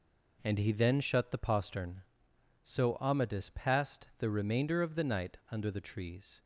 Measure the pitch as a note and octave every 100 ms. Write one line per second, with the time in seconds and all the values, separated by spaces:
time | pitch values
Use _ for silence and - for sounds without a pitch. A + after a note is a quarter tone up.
0 | _ _ _ _ A2 G#2 G#2 G#2+ A#2 C#3
1 | - B2+ - A#2+ - G#2 - G2 F2+ F#2+
2 | - _ _ _ _ _ - - B2 -
3 | C3+ C#3+ A#2 G2+ - - C#3 C3+ C#3+ -
4 | - _ A2+ G#2 G2+ A#2+ D3+ E3+ E3+ D#3+
5 | D3+ G2+ F2+ - - A2+ G#2 G2 - -
6 | F2 F2+ - -